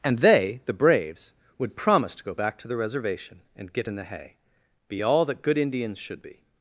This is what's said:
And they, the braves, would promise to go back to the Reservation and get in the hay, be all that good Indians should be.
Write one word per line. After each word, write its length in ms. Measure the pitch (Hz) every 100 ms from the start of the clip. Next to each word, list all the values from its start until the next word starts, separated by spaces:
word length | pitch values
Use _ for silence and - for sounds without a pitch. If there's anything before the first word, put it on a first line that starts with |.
And 160 | 139 117
they, 420 | 180 180 95 123
the 80 | -
braves, 600 | 95 147 135 80 82 - _ _ -
would 180 | 120
promise 400 | - - 190 98
to 80 | -
go 100 | 104
back 240 | 90 104 -
to 80 | 113
the 80 |
Reservation 680 | 120 110 135 110 92 - 90 _
and 180 | - 95
get 160 | - 117
in 100 | 101
the 80 |
hay, 320 | 92 87 71 _ _ _ _ _ _
be 140 | 98
all 240 | 107 151
that 180 | 151 127
good 140 | 151 147
Indians 400 | 143 127 117 98
should 240 | - 80
be. 200 | - - _ _